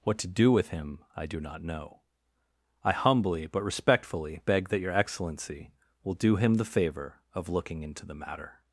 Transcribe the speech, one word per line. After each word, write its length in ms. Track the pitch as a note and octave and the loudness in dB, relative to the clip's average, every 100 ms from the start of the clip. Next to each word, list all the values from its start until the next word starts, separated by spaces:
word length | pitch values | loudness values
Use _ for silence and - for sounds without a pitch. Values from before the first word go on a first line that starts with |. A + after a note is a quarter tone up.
What 140 | - G#2 | -2 -2
to 80 | F#2 | -2
do 240 | F#2 A#2+ | 4 6
with 180 | A2+ - | 6 2
him 340 | E2 D2 C#2+ _ | -6 -8 -12 _
I 100 | - | -10
do 140 | D2+ D#2+ | -6 -6
not 240 | D2+ D#2+ | -8 -8
know. 380 | E2 D#2 D2 - _ _ _ _ _ _ _ _ | -8 -8 -10 -18 _ _ _ _ _ _ _ _
I 80 | G2 | 0
humbly 540 | - C#3 C3 G2 E2 D#2+ | 2 4 4 2 -2 -2
but 160 | G2 | -2
respectfully 800 | G2 - - B2 - F2 D#2 E2 | -2 0 2 2 2 -8 -6 -4
beg 240 | - G2 F#2+ | 2 2 2
that 100 | G2+ | -2
your 120 | F#2 | 2
Excellency 800 | F#2 G#2 - F2 D2 - C#2+ - _ _ _ | 2 0 -2 -6 -6 -10 -12 -12 _ _ _
will 120 | F#2+ | -8
do 200 | F2+ A2 G2+ | 2 4 4
him 180 | A#2 | 4
the 100 | A2+ | 2
favor 540 | A2+ A2 E2 C#2+ C#2 - _ | 2 0 0 -2 -12 -14 _
of 160 | F#2 F2 | -10 -2
looking 340 | F2 - D#2+ | -4 -2 -10
into 240 | D2+ D2+ | -10 -14
the 100 | - | -14
matter." 460 | D2+ D2 D2+ D#2 - _ | -12 -12 -12 -14 -18 _